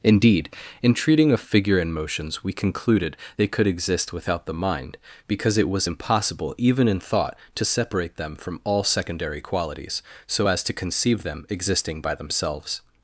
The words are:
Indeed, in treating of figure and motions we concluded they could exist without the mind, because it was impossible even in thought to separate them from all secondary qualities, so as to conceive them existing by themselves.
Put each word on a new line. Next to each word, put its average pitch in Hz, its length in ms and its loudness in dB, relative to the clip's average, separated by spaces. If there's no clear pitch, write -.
Indeed, 104 460 6
in 120 120 4
treating 156 380 4
of 123 80 4
figure 98 380 2
and 82 160 0
motions 78 500 -6
we 95 100 -2
concluded 95 640 2
they 104 100 2
could 104 200 2
exist 87 460 -2
without 85 320 -4
the 80 80 -6
mind, 82 440 -4
because 107 300 0
it 104 120 4
was 95 200 -2
impossible 85 720 -2
even 123 280 4
in 98 140 2
thought - 360 -2
to - 100 -2
separate 92 520 -2
them 78 200 -8
from - 280 -10
all 101 180 0
secondary 82 580 -4
qualities, 78 640 -6
so 104 220 0
as 92 160 0
to 98 100 -4
conceive 101 500 -2
them 76 260 -8
existing 90 520 -2
by 78 140 -4
themselves. 78 680 -6